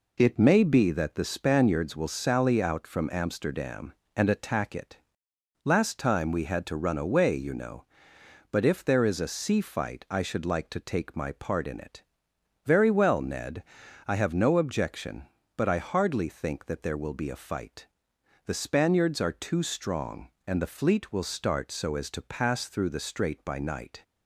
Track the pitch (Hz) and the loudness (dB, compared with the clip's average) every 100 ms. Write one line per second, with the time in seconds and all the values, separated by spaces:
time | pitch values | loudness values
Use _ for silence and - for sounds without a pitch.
0 | _ - 120 - 117 202 175 135 95 78 | _ 4 4 8 8 8 6 6 6 2
1 | 78 - 85 - 135 139 120 80 82 78 | -2 -2 -4 -2 2 4 6 4 0 -4
2 | 78 - - 123 127 117 90 80 - 90 | -6 -2 0 2 2 2 2 -2 -4 -4
3 | 80 90 85 - 78 69 65 52 71 _ | -2 -2 -4 -4 -6 -6 -8 -10 -14 _
4 | _ - 101 101 - 110 101 - - - | _ 0 0 0 -2 -4 -2 -8 -14 -20
5 | _ _ _ _ _ _ 139 185 220 - | _ _ _ _ _ _ 0 2 0 -2
6 | 131 98 80 85 78 87 87 80 87 76 | 0 2 2 -2 -2 -4 -4 -4 -2 -2
7 | 80 151 165 71 69 64 60 62 _ _ | 0 2 2 0 -6 -8 -10 -14 _ _
8 | - - - - _ 107 120 185 - 131 | -20 -20 -20 -20 _ 2 2 2 2 4
9 | 113 87 80 - - 208 - - 64 62 | 4 2 -4 -4 0 0 0 -6 -6 -8
10 | - 98 90 92 85 85 - 87 - 90 | -4 -4 -2 -2 -2 -4 -4 -12 -4 -4
11 | 82 - 69 - - 95 71 60 - - | -4 -6 -8 -8 -4 -4 -4 -10 -14 -20
12 | _ _ _ _ _ _ - 170 220 202 | _ _ _ _ _ _ 2 4 4 4
13 | 190 90 67 67 62 78 - - - - | 4 2 -2 -6 -8 -10 -16 -20 -20 -14
14 | - 101 101 87 120 175 151 117 82 - | -4 0 2 2 4 4 0 -2 -2 -4
15 | - 52 69 _ _ - 104 87 - 185 | -10 -12 -16 _ _ -2 0 0 0 0
16 | 196 127 80 - 80 71 - 80 85 76 | 2 0 -2 -4 -4 -4 -6 -6 -4 -4
17 | 76 69 73 64 - 71 55 - - _ | -4 -4 -6 -8 -8 -8 -8 -20 -20 _
18 | _ _ _ _ - 95 - 143 160 180 | _ _ _ _ -6 -6 0 2 4 4
19 | 170 151 87 - - 170 165 - - 82 | 2 0 -2 -4 -4 -2 -2 -6 -4 -4
20 | 62 55 53 _ - 92 85 - 143 208 | -4 -10 -16 _ -4 -2 -2 0 0 0
21 | - 101 85 - 104 73 - - 82 73 | -2 -6 -4 -4 -2 -2 -4 -6 -4 -4
22 | 73 - - - 123 123 - - 92 76 | -6 -12 -12 -4 -2 -2 -6 -2 -2 -2
23 | - - 90 71 - 69 73 69 60 - | -8 -4 -4 -4 -8 -4 -4 -6 -12 -20
24 | _ _ | _ _